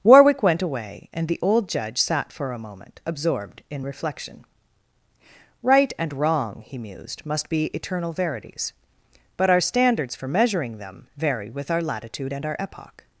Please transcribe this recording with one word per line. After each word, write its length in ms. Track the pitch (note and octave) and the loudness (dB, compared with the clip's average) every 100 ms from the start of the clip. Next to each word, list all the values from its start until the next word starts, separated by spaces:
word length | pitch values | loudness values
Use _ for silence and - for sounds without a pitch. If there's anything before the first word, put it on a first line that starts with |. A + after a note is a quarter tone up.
Warwick 380 | G#3 C4+ C#4+ C#4+ | 12 10 10 6
went 220 | G3 E3 | 2 2
away, 460 | F3+ C3 G#2+ - - | -2 -4 -8 -12 -10
and 140 | - D#3+ | -6 -4
the 100 | - | 0
old 260 | F#3+ A3+ F#3 | 2 2 0
judge 320 | D3 A2 B2 | -4 -4 -4
sat 300 | - D#3 - | 0 -2 -4
for 200 | - C3+ | -6 -6
a 80 | A#2+ | -6
moment 400 | A2 F#2+ F#2+ - | -10 -12 -18 -10
absorbed 560 | - C#3+ D#3+ B2 G2+ - _ | -8 -2 -2 -2 -6 -14 _
in 160 | C#3+ | -8
reflection. 640 | C#3 - D#3+ - - - - _ _ _ _ _ _ _ _ - _ _ | -8 -6 -6 -6 -14 -16 -20 _ _ _ _ _ _ _ _ -20 _ _
"Right 300 | A#3+ C4+ C#4 - | 4 4 4 -2
and 140 | D#3 | -6
wrong," 480 | C3+ D3+ D#3 A2+ G2+ | 0 0 2 -2 -8
he 160 | G#2+ B2+ | -12 -10
mused, 480 | A2 D#2+ - - - | -10 -10 -12 -12 -4
"must 240 | D3+ - | -4 -2
be 160 | D#3+ D#3 - | -2 -2 -4
eternal 380 | - F3+ E3+ | -4 -4 -4
verities, 580 | D#3+ F3 A#2 - - - _ _ _ _ _ _ - | -2 -2 -4 -10 -10 -10 _ _ _ _ _ _ 0
but 140 | F#3 | 4
our 100 | F3+ | 4
standards 560 | - B3 B3+ G#3+ B2+ - | 2 2 2 2 -4 -6
for 140 | C3 | -2
measuring 480 | E3+ A#3 G3 B2 A2 | 2 2 2 -4 -8
them 300 | G2 G2 A2 C#3+ | -12 -14 -20 -4
vary 320 | D3+ A#2+ G#2 | -2 -2 -6
with 200 | C3 C#3 | -8 -2
our 120 | D#3 | -2
latitude 520 | D#3+ A2 A2+ - C3+ | -2 -4 -8 -8 -6
and 140 | C#3 D3+ | -6 -6
our 100 | - | -6
epoch. 480 | G3 - - - _ _ | -8 -10 -18 -20 _ _